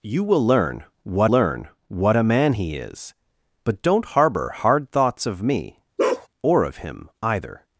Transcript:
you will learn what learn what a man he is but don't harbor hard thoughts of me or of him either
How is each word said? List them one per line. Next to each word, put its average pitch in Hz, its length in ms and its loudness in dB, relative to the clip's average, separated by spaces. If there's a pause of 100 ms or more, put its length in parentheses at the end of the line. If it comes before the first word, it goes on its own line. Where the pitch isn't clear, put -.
you 135 200 -4
will 190 220 2
learn 92 380 2 (200)
what 101 280 2
learn 98 380 0 (200)
what 101 280 0
a 113 80 2
man 127 300 2
he 87 240 -4
is 57 380 -14 (500)
but 107 180 -4
don't 196 240 2
harbor 113 440 2
hard 135 400 0
thoughts 131 360 -2
of 95 160 -6
me 104 380 -4 (600)
or 147 220 4
of 67 140 -6
him - 320 -12 (120)
either 104 440 -6 (140)